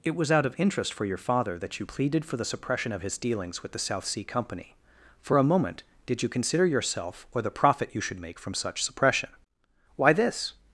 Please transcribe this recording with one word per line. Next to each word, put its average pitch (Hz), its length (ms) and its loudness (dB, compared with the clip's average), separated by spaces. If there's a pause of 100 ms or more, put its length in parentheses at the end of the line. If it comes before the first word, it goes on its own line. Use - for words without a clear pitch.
It 165 120 0
was 160 160 2
out 151 160 6
of - 120 -6
interest - 340 0
for 110 120 -4
your 95 120 -2
father 107 420 0
that 90 200 -8
you 101 60 -6
pleaded 143 400 -2
for - 140 -6
the 113 80 -4
suppression 120 480 -4
of 95 80 -6
his 95 160 -6
dealings 104 440 -4
with - 120 -12
the 110 60 -8
South 98 260 -4
Sea - 180 -6
Company; - 540 -6 (440)
for - 160 2
a 135 60 6
moment 139 400 2 (220)
did 123 180 -2
you 120 60 0
consider 151 360 2
yourself 107 680 -2
or 123 80 0
the 107 100 -2
profit - 420 4
you 113 60 -2
should 98 200 -6
make 85 200 -12
from - 160 -8
such - 300 -4
suppression." - 460 2 (640)
"Why 143 180 6
this?" - 420 0 (180)